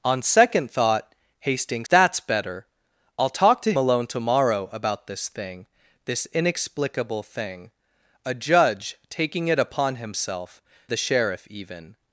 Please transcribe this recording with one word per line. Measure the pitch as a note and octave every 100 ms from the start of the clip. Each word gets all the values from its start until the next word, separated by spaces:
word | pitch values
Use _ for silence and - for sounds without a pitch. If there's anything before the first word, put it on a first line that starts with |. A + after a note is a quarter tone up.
"On | B2+ B2+
second | - A3 A#3+ F#3 C3
thought," | - A2+ A2 - _ _ _
Hastings | C#3+ C3 - A#2 A2+
"that's | F3+ F3+ -
better. | - A2 F#2+ F2+ _ _ _ _ _ -
I'll | C3+
talk | - G3 B3
to | A3 D#3
alone | B2+ B2 A#2+
tomorrow | B2+ A#2 C3 B2+ G#2 F#2+
about | G#2+ G#2+ G#2 -
this | G2 -
thing, | - F#2+ F#2 - _ _ _
this | - A#2+ -
inexplicable | E3 E3+ E3+ - - C#3 - A2+ G#2+
thing: | G2+ - G#2 F#2 F2+ _ _ _ _ _
a | C3
judge | B2 C3 F3 C#3+ G2 - - _
taking | - D#3 F3 E3
it | D3+
upon | A#2+ - C#3
himself | B2+ A2 G2 - F#2 F2+ - _ _ _
the | A#2
sheriff | - C3 G#2+ F#2 -
even! | G#2 F#2 F2 E2 A2 _